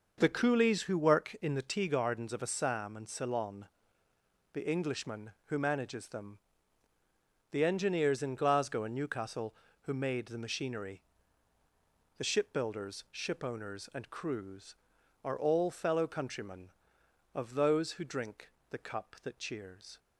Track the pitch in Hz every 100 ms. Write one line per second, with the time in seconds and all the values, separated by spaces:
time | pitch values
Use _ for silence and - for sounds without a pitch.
0 | _ - 165 - 240 233 226 202 - 180
1 | 156 156 - - 160 139 131 208 185 143
2 | 117 117 113 120 123 - 139 113 104 107
3 | 110 - 127 120 104 101 104 _ _ _
4 | _ _ _ _ _ 143 139 165 156 127
5 | - 107 110 - _ 147 143 147 120 123
6 | - 113 101 104 _ _ _ _ _ _
7 | _ _ _ _ _ 143 156 190 196 175
8 | 147 135 143 127 143 143 131 120 107 123
9 | 147 127 113 - 110 _ _ _ - 135
10 | 135 127 113 117 113 - 135 117 98 98
11 | _ _ _ _ _ _ _ _ _ _
12 | _ _ 135 208 - 147 117 107 101 -
13 | - - - 170 131 113 104 101 - 135
14 | 117 - 165 120 98 95 - - _ _
15 | _ _ 139 135 151 165 175 - 170 160
16 | 160 - 131 - 101 92 92 _ _ _
17 | _ _ _ - 117 131 147 156 160 -
18 | 139 135 113 104 - _ _ 131 - 110
19 | - - 131 - - 110 95 92 - -
20 | _